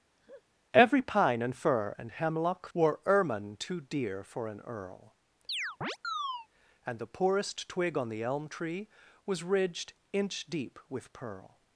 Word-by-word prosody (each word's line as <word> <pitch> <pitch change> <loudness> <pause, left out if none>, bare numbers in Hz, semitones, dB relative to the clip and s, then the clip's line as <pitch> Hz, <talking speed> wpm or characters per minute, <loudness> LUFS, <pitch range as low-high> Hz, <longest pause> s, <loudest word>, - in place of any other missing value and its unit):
Every 255 +4 +10
pine 180 - +3
and 125 +1 -2
fir 105 -4 +1
and 115 - -11
hemlock 160 +6 -1
Wore 160 -3 +3
ermine 105 - +3
too 180 - -5
dear 125 -9 -4
for 110 - -7
an 105 -1 -10
earl, 95 -6 -12 1.7
And 125 -2 -5
the 115 - -10
poorest 195 +1 +1
twig 175 -2 -1
on 125 - -1
the 110 0 -5
elm 145 +5 -2
tree 175 +6 -6 0.4
Was 190 -4 -2
ridged 190 -1 0 0.2
inch 200 -1 -1
deep - - -6
with - - -9
pearl. - - -13
160 Hz, 140 wpm, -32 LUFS, 115-190 Hz, 1.7 s, Every